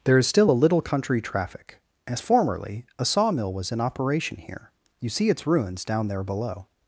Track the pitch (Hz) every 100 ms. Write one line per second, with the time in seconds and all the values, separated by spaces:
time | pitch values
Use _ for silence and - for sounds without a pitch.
0 | 135 131 123 208 208 123 160 175 - 143
1 | - 120 - 98 90 - - - _ _
2 | - 123 - 240 156 90 101 104 - -
3 | 127 - 220 156 98 95 92 117 123 -
4 | 131 151 - - - - - _ _ _
5 | 117 - 220 165 147 165 98 92 - 110
6 | 107 98 95 101 117 95 - _